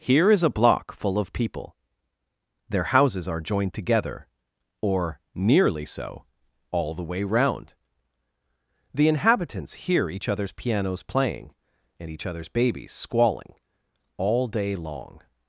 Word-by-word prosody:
"Here 155 +11 +6
is 205 -4 +6
a 165 - +5
block 120 -1 +3
full 100 0 -2
of 100 - -3
people. 115 -2 -5 0.9
Their - - -1
houses 130 -9 +3
are 80 - -3
joined 100 +3 -2
together, - - -1 0.5
or 90 -7 -1 0.2
nearly 100 - +3
so, - - -7 0.5
all 80 +2 -2
the 90 - -6
way 90 +3 -4
round. 115 +6 0 1.2
The 150 +2 +5
inhabitants 175 - +1
hear 180 -1 +2
each 95 +1 -5
other's 100 -1 -2
pianos 100 -6 -2
playing 135 -2 -2 0.5
and 85 -1 -10
each 80 +3 -7
other's 85 -3 -7
babies 120 +5 -1
squalling 120 -5 0 0.6
all 115 +7 +1
day 100 -2 -2
long. 80 -5 -9
105 Hz, 130 wpm, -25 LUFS, 90-130 Hz, 1.2 s, Here